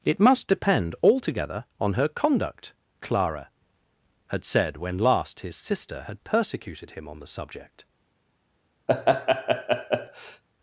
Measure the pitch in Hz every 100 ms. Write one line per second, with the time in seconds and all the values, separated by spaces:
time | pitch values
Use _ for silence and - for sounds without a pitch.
0 | - 156 214 262 - 190 - 151 85 -
1 | 185 262 - 117 73 95 - _ 104 98
2 | 147 - 302 262 80 - - _ _ _
3 | - 110 87 76 67 _ _ _ _ _
4 | _ _ _ 98 - 120 85 71 90 92
5 | 117 107 73 - 90 - - - - 69
6 | 67 101 - 226 214 - - 80 80 -
7 | 76 76 71 - 73 - 71 _ - _
8 | _ _ _ _ _ _ _ _ - 131
9 | - 135 - - - - - - - 240
10 | - - - - _ _